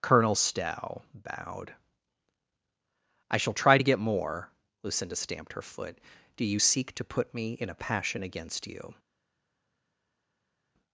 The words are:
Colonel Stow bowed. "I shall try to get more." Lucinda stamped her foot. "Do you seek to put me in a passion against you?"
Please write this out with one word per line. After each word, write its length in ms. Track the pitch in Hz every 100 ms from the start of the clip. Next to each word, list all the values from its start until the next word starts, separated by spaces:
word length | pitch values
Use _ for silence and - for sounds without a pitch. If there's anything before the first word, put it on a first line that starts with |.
Colonel 340 | - 127 113
Stow 680 | 101 - - 85 - - - -
bowed. 640 | 101 - - - 95 - - _ _ _ _ _ _ _ _ _ _ _ _ _ _ _
"I 80 | 110
shall 160 | -
try 240 | - 143 135
to 80 |
get 160 | 131 117
more." 500 | 110 98 76 85 - _ _ _
Lucinda 340 | 104 - 90 90
stamped 380 | - 82 76
her 80 | -
foot. 380 | - - 87 87 - - _ -
"Do 80 | 110
you 160 | 104
seek 340 | - 135 127
to 100 | -
put 300 | - - -
me 200 | 123 110
in 180 | 120 107
a 60 |
passion 460 | 92 - 110 - -
against 460 | 92 87 82 - -
you?" 260 | - - - _ _ _ _ _ _ _ _ _ _ _ _ _ _ _ _ _ _ _